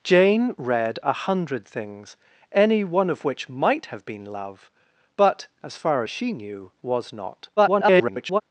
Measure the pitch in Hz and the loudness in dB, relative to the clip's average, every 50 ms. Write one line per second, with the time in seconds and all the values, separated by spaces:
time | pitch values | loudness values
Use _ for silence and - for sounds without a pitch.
0 | _ - 185 180 185 196 208 226 247 247 - - 135 123 123 117 113 113 113 - | _ 4 6 6 6 6 4 2 0 -2 -2 -4 -2 -2 0 0 0 -2 -4 -2
1 | - 143 127 - - - 190 190 175 139 139 120 101 _ - 123 107 104 101 101 | -4 -4 -4 -2 -2 -2 -2 -2 -2 -4 -6 -8 -8 _ -10 -10 -10 -10 -14 -16
2 | 104 - - _ _ _ _ _ _ _ - 202 202 220 220 214 202 175 165 185 | -18 -20 -20 _ _ _ _ _ _ _ 2 2 4 4 4 0 0 0 0 0
3 | 190 180 147 - - 147 127 - - - 127 131 151 202 277 311 - - 123 104 | 0 0 -2 -2 -2 -4 -4 -4 -10 -12 -6 0 0 0 0 0 -4 -12 -14 -14
4 | _ - 110 104 101 101 104 101 98 98 98 _ _ _ _ _ _ _ _ _ | _ -14 -14 -12 -12 -12 -10 -10 -10 -10 -12 _ _ _ _ _ _ _ _ _
5 | _ _ _ - 202 190 - - - _ _ _ - 143 - - - 170 147 131 | _ _ _ 4 4 4 4 0 -14 _ _ _ -16 -16 -16 -4 -2 0 0 0
6 | 113 107 - - 240 247 214 127 104 104 101 98 95 92 _ _ - 123 123 123 | -2 -4 -6 -6 -6 -6 -6 -8 -10 -12 -12 -12 -14 -18 _ _ -4 -4 -2 -2
7 | 113 - - 107 95 92 - _ - _ _ 208 208 196 196 202 - 208 185 180 | -4 -8 -12 -12 -12 -12 -12 _ -20 _ _ 2 4 4 4 2 4 6 6 6
8 | - - 98 123 - - 139 156 _ _ | 4 2 -4 -6 -8 -4 -4 -4 _ _